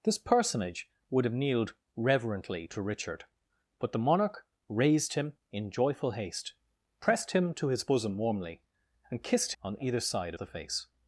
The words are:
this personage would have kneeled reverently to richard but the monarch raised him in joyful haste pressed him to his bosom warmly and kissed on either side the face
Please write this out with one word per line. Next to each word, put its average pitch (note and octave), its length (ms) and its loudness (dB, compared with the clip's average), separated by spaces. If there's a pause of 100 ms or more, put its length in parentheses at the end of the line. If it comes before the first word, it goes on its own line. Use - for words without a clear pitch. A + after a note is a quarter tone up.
this G#3+ 140 2
personage A2 720 0 (220)
would C3 140 4
have A2+ 80 2
kneeled B2 420 0 (200)
reverently A2+ 720 0
to - 120 -6
richard G2 440 -4 (520)
but - 140 -2
the A#2 80 0
monarch F3+ 480 2 (200)
raised D3 460 4
him D3 200 -2 (180)
in G#2 180 -4
joyful C3 420 0
haste G2+ 420 -6 (460)
pressed - 320 0
him F3+ 240 2
to D3+ 120 -2
his C3 160 0
bosom A2 340 2
warmly G2+ 440 -2 (500)
and A#2+ 120 -6
kissed - 380 0
on G2 180 -4
either B2 200 0
side F2 400 -2
the - 80 -8
face - 400 -8 (200)